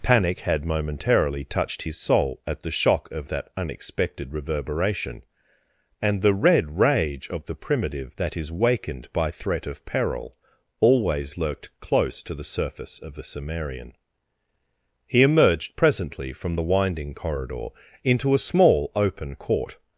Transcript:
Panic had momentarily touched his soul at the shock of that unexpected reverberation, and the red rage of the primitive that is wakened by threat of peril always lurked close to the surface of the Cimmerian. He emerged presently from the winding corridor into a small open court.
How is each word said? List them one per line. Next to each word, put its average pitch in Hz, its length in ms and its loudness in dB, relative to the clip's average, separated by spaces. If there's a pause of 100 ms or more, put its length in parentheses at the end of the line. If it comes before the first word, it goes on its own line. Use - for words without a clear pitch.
Panic 95 380 2
had 78 240 0
momentarily 76 760 0
touched - 400 -4
his 78 160 -6
soul 76 500 0
at 78 140 -4
the 80 100 -4
shock - 400 0
of 76 160 -6
that 71 300 -6
unexpected 76 760 -4
reverberation, 76 880 -4 (800)
and 104 200 0
the 101 120 6
red 98 460 2
rage 95 500 0
of - 160 -6
the 80 100 -6
primitive 73 600 -4
that 85 220 -4
is 78 140 -6
wakened 87 600 -2
by 80 200 0
threat 87 360 -4
of 71 180 -10
peril 67 500 -4 (440)
always 92 580 4
lurked 78 320 -4 (120)
close 92 420 0
to - 100 -8
the 71 120 -6
surface - 540 -6
of 73 160 -12
the 69 80 -10
Cimmerian. 71 720 -8 (1120)
He 123 180 4
emerged 135 520 4
presently 80 560 0
from 85 240 -4
the 82 80 0
winding 85 520 0
corridor 64 540 -4 (340)
into 131 320 2
a 135 40 2
small 113 560 4
open 85 400 -2
court. - 440 -4 (200)